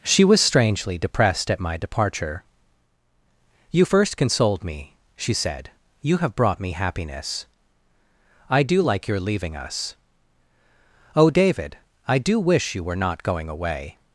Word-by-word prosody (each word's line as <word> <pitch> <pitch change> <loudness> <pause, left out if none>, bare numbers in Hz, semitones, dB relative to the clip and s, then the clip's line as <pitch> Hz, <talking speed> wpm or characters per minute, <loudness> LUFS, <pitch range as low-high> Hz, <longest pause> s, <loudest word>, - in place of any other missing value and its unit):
She 195 - +6
was 205 +1 +7
strangely 110 - +3
depressed - - +1
at - - -1
my 85 -2 -5
departure. - - -4 1.3
"You 180 +2 +5
first 195 +2 +3
consoled 110 -7 +1
me," 75 -4 -11 0.2
she - - -3
said; - - -4 0.3
"you 165 +5 +1
have 170 -2 -2
brought 115 -7 +1
me 95 -2 -6
happiness. 85 -5 -6 1.0
I 135 +2 +4
do 180 +7 +3
like 120 - -1
your 105 -4 -1
leaving 95 -4 -5
us. 75 - -6 1.2
Oh, 155 +1 +7
David, 180 0 +1 0.3
I 130 +2 +3
do 205 - +1
wish 180 -6 +2
you 95 -4 -7
were 90 0 -5
not 95 -3 -3
going 85 -5 -4
away!" 75 -1 -7
105 Hz, 145 wpm, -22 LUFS, -, 1.3 s, was